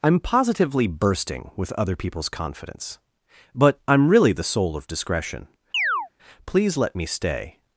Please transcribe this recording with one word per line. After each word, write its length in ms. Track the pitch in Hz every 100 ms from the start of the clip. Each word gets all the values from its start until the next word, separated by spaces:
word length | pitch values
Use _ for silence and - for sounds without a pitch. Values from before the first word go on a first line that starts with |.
I'm 160 | 151 175
positively 680 | - 247 240 220 160 135 110
bursting 640 | 78 101 92 - 64 -
with 160 | - 92
other 220 | - 95
people's 340 | 90 90 82 78
confidence. 680 | - 80 - - - - - _ _ _ _ _
But 260 | 123 143 - -
I'm 200 | 139 147
really 260 | 226 147
the 100 | 85
soul 320 | - 110 90
of 120 | 76 -
discretion. 600 | 78 - 85 - 58 - _ _ - 807 988 784 _ - - -
Please 320 | 185 208 151
let 180 | 117 90
me 100 | 80
stay." 520 | - 90 64 50 _ _